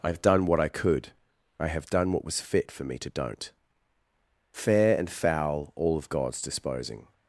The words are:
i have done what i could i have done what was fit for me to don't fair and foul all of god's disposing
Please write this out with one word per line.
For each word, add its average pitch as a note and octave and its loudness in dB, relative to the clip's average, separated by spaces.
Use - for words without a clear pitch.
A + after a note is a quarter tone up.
i E2+ 0
have E2+ -2
done F#2+ 6
what E2 4
i D#2 2
could D#2 0
i D#2+ -2
have D#2+ -6
done F#2 0
what - -2
was - -6
fit - -2
for - -10
me B1+ -6
to - -10
don't B1 -8
fair G#2+ 4
and E2+ -2
foul D2+ -2
all D#2+ 0
of C#2+ -6
god's C2 -4
disposing B1 -8